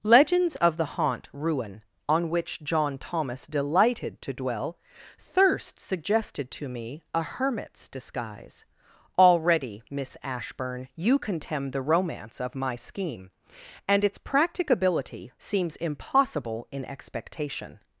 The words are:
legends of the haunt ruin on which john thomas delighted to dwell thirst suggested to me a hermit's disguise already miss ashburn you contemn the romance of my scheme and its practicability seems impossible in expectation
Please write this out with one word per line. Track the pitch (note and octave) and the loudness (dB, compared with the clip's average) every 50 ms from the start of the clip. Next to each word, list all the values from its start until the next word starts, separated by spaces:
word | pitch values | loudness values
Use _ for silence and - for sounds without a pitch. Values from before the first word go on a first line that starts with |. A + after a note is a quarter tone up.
| - | 8
legends | G#3+ A3+ C4 D4+ - F4+ F4+ F4+ E4+ - | 8 8 8 8 8 4 2 2 2 2
of | - E3+ E3+ D#3+ | 4 2 2 4
the | D#3+ D#3+ - - | 2 -4 -2 0
haunt | - D#3+ C#3 B2 F2+ - - | 0 2 2 0 -2 -6 -14
ruin | - C#3+ D3 E3 D#3 C3+ A2+ G2+ G2 G#2+ _ _ _ _ _ - | -10 -4 -2 -2 0 0 -2 -6 -8 -14 _ _ _ _ _ 0
on | D#3 E3+ E3+ D#3+ | 2 2 2 0
which | E3 F3 E3 - - - D3+ | 0 -2 -2 -2 -8 -8 -4
john | - E3 D#3 D3+ C#3+ C3+ | 0 0 2 2 0 -2
thomas | C3+ - - - E3 D3+ B2+ B2 - - | -6 -8 -4 -4 -2 -2 -2 -4 -8 -8
delighted | - D3 C#3+ C#3+ C#3+ D3+ F3+ G#3+ B3 B3 - - A#2 G2 _ - | -4 -2 -2 0 2 4 4 4 4 2 -2 -6 -8 -8 _ -8
to | - B2+ | -8 -6
dwell | B2 C3 B2+ A#2 G#2+ A#2+ D#3 F3 _ _ _ - - - - - _ | -4 -4 -4 -2 -2 -4 -6 -6 _ _ _ -20 -20 -20 -20 -20 _
thirst | - - - F#4 G4 F#4 - - - - - - | -20 -2 4 4 6 6 4 2 -4 -8 -8 -8
suggested | - - F#3+ E3+ D3 - G#3 A3 - - _ - C3+ - | -4 -4 -4 -4 0 2 2 2 2 0 _ -6 -6 -6
to | - - D3 | -6 -8 -6
me | B2+ B2+ A#2+ A2+ A2+ C3+ E3 _ _ - | -6 -6 -6 -6 -8 -10 -10 _ _ -4
a | E3 | -2
hermit's | D#3+ - - - B3+ C#4 B3 F#3+ A2 - _ - - | -2 -2 -4 -2 0 0 0 -2 -6 -6 _ -8 -8
disguise | - - C3 - - - C3 A#2 A2 G#2 - - - - - - _ _ _ _ _ _ _ _ _ _ - | -6 -8 -6 -6 -4 -4 -4 -6 -4 -8 -12 -12 -12 -12 -14 -14 _ _ _ _ _ _ _ _ _ _ 8
already | F#3 F3+ F3 E3+ D#3 F3 E3+ D#3+ C#3 A#2 G2+ A2+ _ _ | 8 8 8 6 4 4 2 2 0 -4 -8 -10 _ _
miss | C#3 C#3+ C3+ - - - - | -6 -6 -4 -6 -8 -8 -6
ashburn | C3+ B2+ B2 - - - - B2+ B2+ B2+ B2 B2+ - _ | -6 -4 -4 -6 -8 -6 -6 -6 -4 -4 -6 -8 -10 _
you | - E3+ A3 C4+ C#4+ | -2 2 2 2 2
contemn | - - F#3+ D#3 - - D#3+ C#3 C#3 C3+ | 2 -2 -4 -4 -2 -4 -2 -2 -2 -2
the | B2+ C#3 B2+ | -2 -2 0
romance | C#3+ D#3+ F3 F#3+ E3+ A#2+ E2+ F#2 A2+ - - | 2 2 2 2 0 -4 -6 -10 -10 -6 -6
of | B2+ B2+ - | -6 -4 -4
my | C3+ C3+ C3 A#2+ | -4 -4 -4 -2
scheme | A#2+ - - - - F#3+ E3 A#2+ F#2 F#2 F#2 _ _ _ - - - - - - - _ | -4 -6 -6 -4 -4 -4 -4 -4 -8 -12 -18 _ _ _ -20 -20 -20 -20 -20 -20 -10 _
and | - G3+ G3+ G3 | 2 2 4 4
its | G3+ - | 2 0
practicability | - _ - - C#4 D#4+ - - - D#4 - B3+ F3+ F3+ F#3 F3+ D3 B2+ - - G2+ F#2 B2 _ | -2 _ 0 2 2 2 2 0 -6 2 2 2 4 4 2 2 0 -2 -4 -10 -10 -12 -14 _
seems | _ - - - F#3+ F3+ E3 - | _ -2 0 0 0 0 0 -2
impossible | - E3+ D#3+ D3 - - - - C4+ C4+ - - D#3 B2 A#2 A2 A2+ - _ | -4 -4 -4 -4 -6 -8 2 2 2 4 4 -2 -4 -2 -4 -6 -6 -6 _
in | - C#3 C3+ | -8 -8 -8
expectation | - C3+ - - - - A#2+ - - - - D3+ C#3+ - - A2 D2+ C#2+ - _ _ _ _ | -8 -10 -10 -10 -6 -6 -8 -8 -8 -6 -6 -6 -6 -4 -8 -10 -10 -14 -18 _ _ _ _